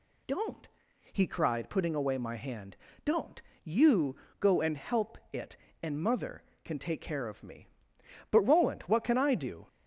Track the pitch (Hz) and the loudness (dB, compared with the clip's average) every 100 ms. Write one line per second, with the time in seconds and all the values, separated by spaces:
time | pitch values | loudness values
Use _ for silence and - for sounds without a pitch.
0 | _ _ - 294 427 - - _ _ _ | _ _ -6 -4 -4 -8 -20 _ _ _
1 | _ - 190 - 143 120 117 196 170 151 | _ -2 -2 2 0 0 -2 -2 0 0
2 | 139 131 117 117 135 113 98 - - - | 0 0 -2 -6 -6 -8 -10 -16 -20 -6
3 | - 320 - - - _ - 170 311 208 | -2 -2 -4 -16 -20 _ -6 4 6 6
4 | 143 131 - _ 196 175 160 147 - 233 | 2 -4 -18 _ 2 4 0 -2 -2 -2
5 | 208 - _ 123 - - - _ 160 147 | -2 -10 _ -10 -10 -16 -20 _ -6 -2
6 | 185 240 139 - _ _ - 151 175 151 | -2 -2 -4 -10 _ _ -8 -6 -4 -6
7 | - 147 117 104 117 87 - _ _ _ | -6 -6 -6 -8 -16 -18 -20 _ _ _
8 | - - - 214 202 330 240 101 - 226 | -20 -20 2 2 6 4 4 -2 0 0
9 | 226 240 294 214 131 82 90 _ | 2 0 2 0 -2 -8 -16 _